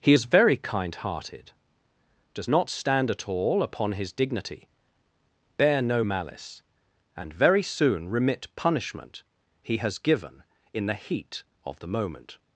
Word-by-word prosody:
He 145 - +8
is 145 -5 +7
very 120 - +7
kind 90 -3 -5
hearted, - - -8 0.8
does - - -8
not - - +3
stand 135 -3 +1
at - - -6
all 95 -2 +1
upon 105 0 -2
his 95 -2 -6
dignity, 130 -6 -4 0.9
bear 145 -1 +4
no 120 -2 +1
malice, 95 -8 -6 0.6
and 80 - -11
very 190 - +5
soon 115 - 0
remit 125 +4 0
punishment - - -3 0.4
he 115 - -1
has 105 -5 -3
given 75 - -1 0.3
in 110 -2 -3
the 105 - 0
heat 100 - -7 0.2
of - - -10
the - - -13
moment. 100 -4 -6
110 Hz, 145 wpm, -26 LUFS, 95-130 Hz, 0.9 s, He